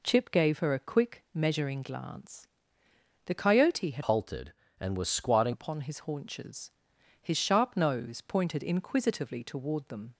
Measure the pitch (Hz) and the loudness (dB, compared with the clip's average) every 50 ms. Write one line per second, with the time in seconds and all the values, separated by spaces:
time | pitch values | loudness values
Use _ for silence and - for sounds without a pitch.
0 | - - - 247 254 - - 180 160 151 151 - 175 147 139 127 _ - - 233 | 0 4 2 2 2 4 2 4 4 4 2 2 0 0 0 0 _ 2 2 2
1 | 240 233 - - _ _ _ 160 156 156 156 156 147 139 135 135 127 - 127 127 | 2 2 -4 -20 _ _ _ 0 0 2 2 0 -2 -4 -4 -6 -8 -8 -8 -8
2 | 127 - - - 135 - - - - _ _ _ _ _ _ _ _ _ _ _ | -8 -10 -12 -14 -16 -16 -20 -20 -20 _ _ _ _ _ _ _ _ _ _ _
3 | _ _ _ _ _ - 180 - - 202 208 240 285 339 339 - - 156 120 131 | _ _ _ _ _ -6 -6 2 4 6 6 8 6 6 4 0 -4 -4 -4 -2
4 | - - 110 113 - - - 62 67 80 - _ _ _ _ _ - 95 98 90 | 0 2 2 2 0 -4 -8 -8 -8 -12 -16 _ _ _ _ _ -4 -4 -2 -2
5 | 90 - - - - 127 120 110 113 123 120 - - - 156 151 135 139 151 - | -2 -2 -4 -4 2 4 4 4 4 2 -2 -4 -8 -8 -8 -6 -8 -8 -10 -8
6 | - - 151 143 - - - - - - - - - - _ _ _ _ _ _ | -8 -8 -8 -8 -8 -12 -12 -12 -12 -14 -14 -16 -16 -18 _ _ _ _ _ _
7 | _ _ _ _ _ - 160 - - - 196 208 247 240 - 180 170 147 131 120 | _ _ _ _ _ -4 -2 -2 2 4 4 4 4 2 2 0 2 2 2 -2
8 | 117 113 117 - _ - - 190 180 165 - 143 139 - 175 185 - - - 269 | -6 -8 -12 -14 _ -2 0 0 0 0 -2 -4 -2 0 -2 -2 -2 0 -2 0
9 | - 240 220 - 151 - 127 120 120 - - 139 123 147 156 151 143 _ 127 104 | 2 0 0 0 -6 -6 -6 -10 -8 -8 -10 -8 -4 -4 -4 -4 -6 _ -12 -12
10 | 104 120 120 | -12 -12 -14